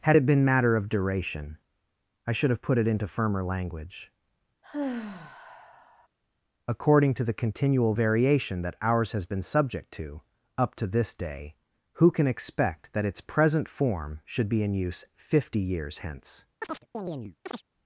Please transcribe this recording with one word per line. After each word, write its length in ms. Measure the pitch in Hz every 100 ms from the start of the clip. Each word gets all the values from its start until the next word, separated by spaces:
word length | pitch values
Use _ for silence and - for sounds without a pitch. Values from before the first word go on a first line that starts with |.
Had 140 | -
it 100 | 156
been 200 | 131 139
matter 320 | 135 131 120 113
of 100 | 101
duration, 680 | 104 95 95 87 - 73 78 _ _ _ _ _ _
I 60 | -
should 200 | 117 139
have 100 | 117
put 160 | - 120
it 100 | 110
into 180 | 107
firmer 380 | 104 - 110 98
language. 680 | 92 92 90 80 80 - - _ _ _ _ _ - 294 277 240 214 185 151 - - - - - _ _ _ _ _ _ _ _ -
According 460 | 113 - 147 143
to 80 | 120
the 100 | 117
continual 600 | 107 113 - 139 135 113
variation 720 | 107 110 113 131 147 - 90
that 140 | 87 -
ours 320 | 110 117 110
has 140 | 107 85
been 160 | 98
subject 480 | 92 151 139 87 -
to, 300 | - 76 76 _ _ _ -
up 180 | 123 -
to 100 | 98
this 260 | 113 110
day, 440 | - 82 71 73 _ _ _ _
who 180 | - 170
can 160 | 165 139
expect 680 | 120 - - 110 82 -
that 100 | 107
its 160 | 104 -
present 480 | - - 156 156 -
form 540 | - 135 87 76 78
should 240 | - - 104
be 140 | 113
in 100 | 104
use 320 | 98 90 - -
fifty 460 | _ - 156 - 107
years 380 | 92 90 73 -
hence? 480 | 82 67 - - - _ - - _ 226 185 147 101 - - 240 _ _